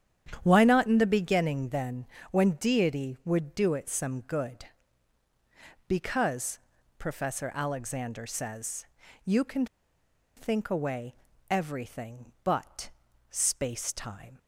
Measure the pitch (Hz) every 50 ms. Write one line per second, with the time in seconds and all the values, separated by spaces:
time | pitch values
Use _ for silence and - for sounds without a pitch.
0 | _ _ _ _ _ - - - - 175 180 202 226 240 247 262 - 220 226 226
1 | 226 196 208 208 180 156 196 180 165 156 143 139 135 127 131 139 127 123 123 123
2 | 120 - - - - - - 185 196 196 160 143 - 233 254 240 185 160 135 143
3 | 135 131 127 - _ 175 170 170 156 143 - - 208 185 151 135 - - - -
4 | 151 135 131 127 117 - 165 151 131 123 123 - - - _ _ _ _ _ _
5 | _ _ _ _ _ _ _ _ _ _ _ _ - - - _ _ _ 190 175
6 | - - - 262 240 165 127 127 - - - - _ _ _ _ _ _ _ _
7 | - 160 - - 143 135 - - 143 127 - 143 147 147 143 131 120 - - 131
8 | 123 120 113 117 113 113 - - 127 110 110 113 113 - - - - _ _ _
9 | - - - _ _ 190 196 240 269 - - 269 254 - _ _ _ _ _ _
10 | _ _ _ _ _ _ _ - - - 220 220 208 - 190 160 147 143 131 120
11 | 120 123 - _ _ _ _ _ _ _ 190 190 165 151 143 131 120 - - -
12 | 117 113 120 123 120 - _ _ _ 185 165 123 - - _ - - - - _
13 | _ _ _ _ _ _ - - - - - _ 139 123 120 - - - - -
14 | - 120 98 92 - 120 127 - _